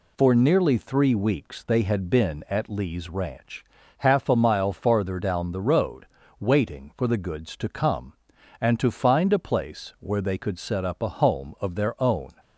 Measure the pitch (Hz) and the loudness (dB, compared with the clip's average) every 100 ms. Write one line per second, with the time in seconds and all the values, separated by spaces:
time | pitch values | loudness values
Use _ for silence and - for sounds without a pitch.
0 | _ - 135 120 131 185 175 120 - 135 | _ 2 4 6 6 4 2 0 0 0
1 | 139 110 104 87 _ - - 113 101 104 | 2 2 0 -2 _ -16 -2 0 2 -2
2 | 90 123 95 76 - 101 110 104 95 85 | 2 2 2 -2 -4 -4 -4 -6 -4 -6
3 | 82 90 85 64 _ - _ _ - _ | -6 -6 -6 -8 _ -20 _ _ -20 _
4 | 127 139 - 120 117 104 98 95 120 113 | 2 2 2 2 4 2 0 0 2 2
5 | 95 92 95 87 87 92 104 156 76 62 | 0 -2 -2 -2 -4 -4 0 0 -2 -8
6 | - _ _ _ 104 143 120 71 69 - | -20 _ _ _ 2 2 2 -6 -16 -6
7 | 120 113 87 78 80 - 110 - 156 73 | -2 -2 -2 -8 -10 -8 -8 -2 -2 -2
8 | 64 _ _ _ - - 117 117 127 - | -8 _ _ _ -20 -4 0 2 0 2
9 | 127 139 190 202 - 101 73 76 - _ | 2 2 2 0 0 -2 -2 -12 -18 _
10 | 87 101 95 95 104 92 - 101 92 87 | -4 -2 -2 -2 -4 -6 -4 -4 -2 -4
11 | 107 - 139 73 69 - 98 87 104 - | -6 0 0 0 -8 -6 -6 -2 -4 0
12 | 127 90 65 - _ | 0 0 -6 -20 _